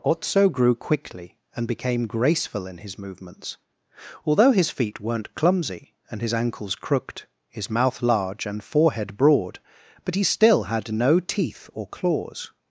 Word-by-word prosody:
'Otso 195 +4 +3
grew 125 -5 +3
quickly 115 - -5 0.2
and 120 0 -3
became 120 0 -2
graceful 115 - 0
in 90 -2 -12
his 100 +1 -11
movements, 95 -2 -11 0.7
although 210 - +6
his 185 -9 +2
feet 110 -5 -3
weren't 115 0 -5
clumsy 170 -4 0 0.2
and 110 - -8
his 115 -1 -2
ankles 115 -4 -2
crooked, - - -3 0.3
his 105 +1 -7
mouth 125 +3 0
large 105 -4 0
and 105 0 -6
forehead 120 -11 +1
broad; 140 -10 +3 0.4
but 180 - -4
he 200 - +1
still 220 - +5
had 110 +2 -4
no 125 +10 +3
teeth 180 - -4
or - - -8
claws. - - -4
120 Hz, 150 wpm, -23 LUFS, 105-155 Hz, 0.7 s, although